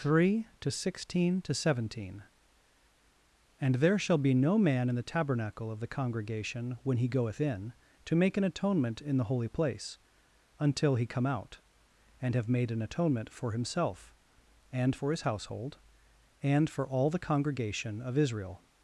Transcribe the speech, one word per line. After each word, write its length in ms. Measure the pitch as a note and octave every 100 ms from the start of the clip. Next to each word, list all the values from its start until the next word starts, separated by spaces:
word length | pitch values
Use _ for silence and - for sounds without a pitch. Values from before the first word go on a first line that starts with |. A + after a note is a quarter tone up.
Three 460 | C#3+ D#3+ F3+ A3 A3 _
to 100 | C#3
sixteen 720 | - F#3+ - - F3 F3 F#3
to 100 | -
seventeen 680 | C#3 E3 B2 A2 A#2 F#2+ G2 - _ _ _ _ _ _ _ _ _ _ _ _ _
And 160 | C3+
there 240 | B2+ D#3+ G3+
shall 180 | - E3
be 160 | C#3
no 240 | B2+ C#3+ A3
man 320 | F3+ B2+ B2
in 60 |
the 80 | A#2+
tabernacle 680 | - E3+ D3 B2 G#2+ - A2+
of 100 | A2
the 60 |
congregation 960 | A#2 - B2+ A#2 G#2+ A2 G#2 B2 A#2+ B2
when 160 | C3+ A#2+
he 100 | B2
goeth 320 | C3 A#2 G#2+
in 340 | D3 G2+ G#2 - _ _
to 100 | -
make 200 | E3 F#3+
an 80 | G3+
atonement 560 | F#3+ - G3 F#3 A#2 A2
in 180 | D3 C3+
the 80 |
holy 220 | A2 B2+ A#2
place, 520 | - D#3 G2 - - _ _ _ _ _ _
until 360 | D3 C#3 D3+
he 100 | B2
come 220 | A#2 B2+ C3
out, 320 | B2 - - _ _ _ _ _ -
and 140 | B2+
have 160 | B2 A2
made 220 | B2 A#2+
an 100 | A2+
atonement 500 | A2 - E3+ A#2+ A2
for 200 | - B2
himself, 640 | A2+ A#2+ F3+ D3 F2+ - _ _ _ _ _ _
and 220 | B2+ B2+
for 160 | C3 C#3
his 180 | D#3+ C3+
household, 520 | G#2+ - G#2 B2+ - - _ _ _ _ _
and 280 | C#3 C#3+ D#3
for 180 | - C3
all 220 | C3 C#3+
the 100 | F3
congregation 800 | - D3 C#3+ C3 A2 F#2+ A#2 G#2+
of 180 | B2+ B2+
Israel. 440 | D3 A2 F#2 F#2 _ _